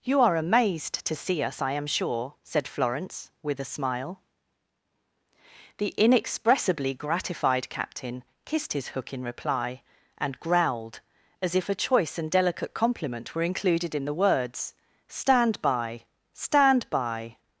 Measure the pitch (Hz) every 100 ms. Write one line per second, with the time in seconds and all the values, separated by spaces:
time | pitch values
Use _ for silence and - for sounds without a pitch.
0 | - 277 226 165 160 226 220 165 - -
1 | - 156 - 170 123 - 135 143 147 -
2 | 175 117 127 _ - 156 135 - 123 131
3 | 185 - - _ 151 135 135 - 135 123
4 | 135 - _ _ _ _ _ _ _ _
5 | _ _ _ _ - - - - 208 -
6 | 226 254 - - 226 269 - 156 135 131
7 | 147 170 - 170 139 127 - - - -
8 | 123 127 - _ - 302 - 143 - 135
9 | - 127 123 - 156 131 120 127 _ _
10 | _ _ 143 131 160 175 160 120 113 -
11 | _ _ _ _ 180 185 - 196 - 247
12 | 160 - 156 185 180 - - - 233 240
13 | 143 120 - 160 170 185 190 170 170 147
14 | 139 151 196 147 123 - - _ _ _
15 | _ - - 254 233 - 147 123 117 117
16 | _ _ _ - - 294 269 262 - 143
17 | 120 113 113 - _ _